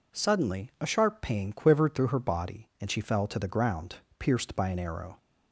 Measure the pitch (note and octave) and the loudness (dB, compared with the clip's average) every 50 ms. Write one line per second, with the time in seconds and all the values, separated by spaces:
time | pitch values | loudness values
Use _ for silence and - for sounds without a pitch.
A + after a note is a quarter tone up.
0 | _ _ _ - - G3+ G#3 G3 D3 G2+ F2+ F#2+ G2 - _ _ D#3 - - - | _ _ _ -4 0 2 2 2 2 0 -2 -4 -8 -12 _ _ -6 -2 2 2
1 | A3 G#3+ G#3+ - - - C#3+ G#2 F#2+ G2 - - - D#3 D3+ D3 D#3 D3+ - - | 2 2 2 -4 -4 -4 -2 -2 -2 -4 -8 4 6 6 6 8 4 2 2 0
2 | C3 B2+ C3+ B2+ - - F2 E2+ F2 G2 G2+ G#2+ - _ _ _ - G#2 - A2+ | 0 0 0 -2 0 -2 -2 -2 -4 -6 -8 -12 -16 _ _ _ -8 -6 -4 -6
3 | G#2 - A2+ G2+ G2+ G#2 - A2 G2 F#2 - G#2+ A#2+ A#2+ F#2 D#2+ E2+ F2+ - - | -2 0 0 0 0 -2 -4 -4 -4 -2 0 0 0 0 0 -4 -6 -12 -14 -18
4 | _ _ _ _ - D3 B2+ A#2+ - - - - F#2+ F#2+ F2+ F2+ F2+ E2+ E2 F2 | _ _ _ _ 0 2 2 2 0 -4 -4 -2 -2 -2 -2 -4 -4 -4 -6 -8
5 | F2 A2 - _ _ _ _ _ _ _ | -10 -12 -16 _ _ _ _ _ _ _